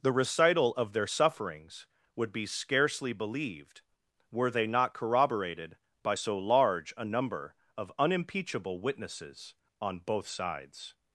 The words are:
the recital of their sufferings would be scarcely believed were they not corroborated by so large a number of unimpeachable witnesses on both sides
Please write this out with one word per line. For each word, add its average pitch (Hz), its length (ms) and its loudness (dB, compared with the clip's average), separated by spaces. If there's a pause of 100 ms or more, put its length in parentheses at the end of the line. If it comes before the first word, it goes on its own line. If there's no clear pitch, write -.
the 135 80 4
recital 135 640 4
of 110 160 -2
their 104 120 2
sufferings 90 800 -2 (300)
would 113 160 -2
be 107 140 -4
scarcely 139 680 0
believed 107 720 -8 (500)
were 123 180 2
they 113 160 2
not 123 280 2
corroborated 107 800 0 (260)
by 104 120 0
so 101 260 -2
large 101 600 2
a 117 80 -8
number 104 500 -4 (220)
of 101 200 -8
unimpeachable 160 840 -2
witnesses 92 760 -8 (260)
on 95 200 -4
both 104 280 -2
sides 76 680 -8 (180)